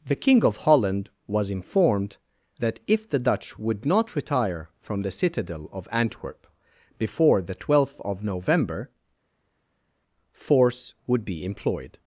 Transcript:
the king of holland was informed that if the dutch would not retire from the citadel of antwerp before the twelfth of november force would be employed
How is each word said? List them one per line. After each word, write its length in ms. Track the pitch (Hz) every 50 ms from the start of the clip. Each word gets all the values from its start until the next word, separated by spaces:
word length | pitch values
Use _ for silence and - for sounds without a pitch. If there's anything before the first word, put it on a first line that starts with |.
| _
the 120 | - 139
king 280 | - - 269 269 233 156
of 140 | 117 104
holland 520 | - - 151 156 135 104 95 98 98 98 - _ _ _
was 240 | - 101 107 104 98
informed 640 | 98 95 - - - 196 185 139 104 98 98 104 - _ _ _ _ _ _ _ _ _
that 200 | 123 113 110 - _
if 220 | - 214 214 - _
the 100 | - 131
dutch 400 | 120 123 107 - - - - -
would 240 | 110 113 110 104 110
not 320 | 139 175 214 226 - -
retire 540 | 147 - - 147 131 117 98 87 80 80 - _ _
from 220 | _ - 107 98
the 100 | 98 98
citadel 560 | - - - 175 - 120 95 87 82 78 76 - -
of 160 | 95 90 -
antwerp 560 | - 117 117 110 - - - 67 - _ _ _ _ _ _ _ _ _ _ _ _
before 440 | _ 113 104 - - 160 156 120 98
the 140 | 87 - 92
twelfth 440 | - - - 147 147 139 135 - - -
of 180 | 101 98 92 107
november 680 | 104 95 92 92 - 165 175 120 80 80 92 127 - _ _ _ _ _ _ _ _ _ _ _ _ _ _ _ _ _ _ _ _ _ _ _ _ _ _ _ _
force 640 | _ _ - - 147 131 127 123 - - - - - _ _
would 200 | - 123 120 104
be 200 | 104 90 80 82
employed 540 | 95 104 - - 127 95 76 65 - - _ _ _ _